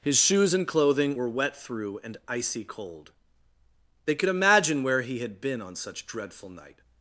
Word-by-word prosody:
His 145 Hz, -4 st, +4 dB
shoes 195 Hz, +3 st, +5 dB
and 185 Hz, -2 st, 0 dB
clothing 145 Hz, -3 st, +2 dB
were 125 Hz, -1 st, -4 dB
wet 140 Hz, +4 st, -2 dB
through 110 Hz, -7 st, -9 dB
and 110 Hz, -2 st, -13 dB
icy 120 Hz, -2 st, -4 dB
cold. 80 Hz, -6 st, -15 dB, 0.9 s
They 155 Hz, -, 0 dB
could 185 Hz, +6 st, 0 dB
imagine 190 Hz, -6 st, +5 dB
where 130 Hz, 0 st, +1 dB
he 125 Hz, 0 st, -7 dB
had 105 Hz, -6 st, -9 dB
been 130 Hz, -4 st, -4 dB
on 90 Hz, -3 st, -14 dB
such -, -, -9 dB
dreadful 100 Hz, -, -12 dB
night. 90 Hz, -, -21 dB
130 Hz, 180 wpm, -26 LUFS, 115-150 Hz, 0.9 s, shoes